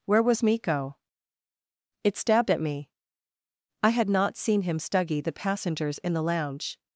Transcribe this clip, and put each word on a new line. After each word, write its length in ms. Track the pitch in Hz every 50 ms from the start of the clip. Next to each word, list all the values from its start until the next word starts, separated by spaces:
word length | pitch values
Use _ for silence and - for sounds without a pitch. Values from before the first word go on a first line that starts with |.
| _
Where 180 | - 202 220 226
was 180 | 240 233 -
Miko? 560 | 233 214 226 226 - 185 156 143 135 135 139 _ _ _ _ _ _ _ _ _ _ _ _ _ _ _ _ _ _ _ _ _ -
It 140 | 208 202
stabbed 320 | - - - 214 233 233 -
at 120 | 170 147
me. 280 | 156 151 147 143 143 _ _ _ _ _ _ _ _ _ _ _ _ _ _ _ _ _ _ _ -
I 80 | 220
had 180 | 233 240 220 196
not 260 | 202 190 196 - -
seen 280 | - - - 214 208 185
him 160 | 180 160 160
stuggy 440 | - - - 185 180 156 156 151 143
the 80 | 165
passengers 680 | 147 - - 196 196 196 - 180 160 - 156 147 147 -
in 140 | - 175 170
the 100 | 160 156
lounge. 560 | 165 170 170 151 143 135 147 - - - _ _ _ _